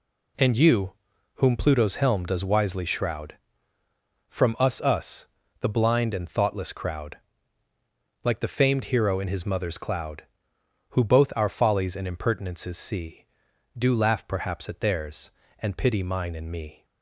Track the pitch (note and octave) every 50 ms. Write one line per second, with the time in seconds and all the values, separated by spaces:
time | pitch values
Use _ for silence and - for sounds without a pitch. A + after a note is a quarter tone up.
0 | _ _ _ _ _ _ _ - C3+ B2+ A#2 A2+ D3+ E3+ B2 G2+ F#2+ F#2 _ _
1 | _ _ _ _ _ _ _ - C3+ B2+ B2 - - D3 C#3 B2 A2 G2+ - -
2 | C#3 C3 A2 F#2 F2+ F2 F#2+ F2 F#2 F#2+ G2+ G#2+ G#2+ F#2+ F2+ F#2+ F2+ - - -
3 | F#2+ E2+ D#2+ D#2 D#2 D#2 - _ _ _ _ _ _ _ _ _ _ _ _ _
4 | _ _ _ _ _ _ - - C3+ A2+ A2+ - C3 C3 - - - C#3 A2+ E2+
5 | - - - - - _ _ _ _ _ _ _ - A2+ G2+ A#2 A2 A2+ A#2 A#2+
6 | A#2+ A2+ G#2 F#2 F2+ - - - G2+ G2+ - G2+ F2+ - - - - F2 D#2+ D#2
7 | D2+ D2 - - _ _ _ _ _ _ _ _ _ _ _ _ _ _ _ _
8 | _ _ _ _ _ A#2+ A2+ - - G#2 - - C#3 C3+ C#3 C3+ - - B2+ A#2+
9 | A2 G2+ F#2+ F#2+ G2 F#2 G2 F#2 F2 G2+ F#2+ F#2 F2+ F2 E2 - - - G2 E2+
10 | D#2+ D#2 D#2+ - - _ _ _ _ _ _ _ _ _ _ _ _ _ - B2+
11 | A#2+ G#2 C3 C3+ C#3+ - - A#2 G#2+ G2 - - B2 A2 G#2+ G2 F#2+ F#2 F2 F#2+
12 | F#2+ F#2 F2+ - - A#2+ A2+ F2 G2+ F#2 F2 - - F2+ E2+ - - - A2 F#2
13 | E2+ D#2+ - _ _ _ _ _ _ _ _ _ _ _ _ A#2+ A#2 B2+ B2 A2+
14 | G#2+ A2 A2+ - - - - F2+ - F#2+ F2 - - - F2 _ - G#2+ F#2 D#2+
15 | D#2 D2+ - - - - _ _ _ _ _ _ - G#2+ F#2+ - - B2 A2 G2+
16 | F#2 F2+ F#2+ F#2 F2 F2 E2 D#2+ D#2+ E2 E2+ E2+ D#2 D#2 - _ _ _ _ _